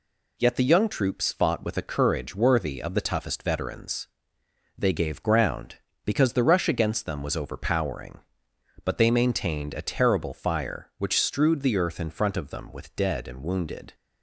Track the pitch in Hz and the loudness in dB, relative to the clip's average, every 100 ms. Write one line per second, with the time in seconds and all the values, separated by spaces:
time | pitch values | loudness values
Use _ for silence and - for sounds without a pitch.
0 | _ _ _ _ 120 - 127 170 226 - | _ _ _ _ 0 2 4 4 4 0
1 | 98 - - - 85 85 90 92 - - | -2 0 -6 0 0 0 -4 -6 -4 0
2 | 123 73 64 95 123 123 85 65 85 95 | 2 2 -4 0 4 4 0 -4 -2 -2
3 | - 82 - - 90 78 64 53 - - | -2 -4 -4 -6 -2 -2 -4 -8 -10 -10
4 | - _ _ _ _ _ _ - 95 82 | -12 _ _ _ _ _ _ -2 -2 0
5 | 80 76 - 113 98 57 57 - _ _ | -2 -2 2 4 4 0 -10 -20 _ _
6 | - 107 131 - 120 175 - 120 107 104 | -4 2 2 4 4 4 2 2 0 0
7 | - 73 73 82 71 - - 82 73 58 | -4 -4 -4 -4 -4 -4 0 0 0 -6
8 | 50 50 _ _ _ _ _ - - - | -12 -16 _ _ _ _ _ -6 -4 2
9 | 117 120 123 117 92 76 73 73 - - | 4 4 2 0 -2 -2 -4 -6 -8 0
10 | 127 98 69 69 - 80 64 50 - _ | 2 2 -2 -4 -2 0 -2 -8 -14 _
11 | 98 - - - 156 156 135 101 87 - | -2 0 -2 2 2 4 2 2 0 -2
12 | 80 - 104 98 69 52 55 69 - - | -6 0 0 0 -6 -10 -10 -12 -12 -2
13 | 95 69 60 64 73 92 82 - 50 _ | 0 0 -6 -8 -4 -2 -2 -8 -12 _
14 | _ _ | _ _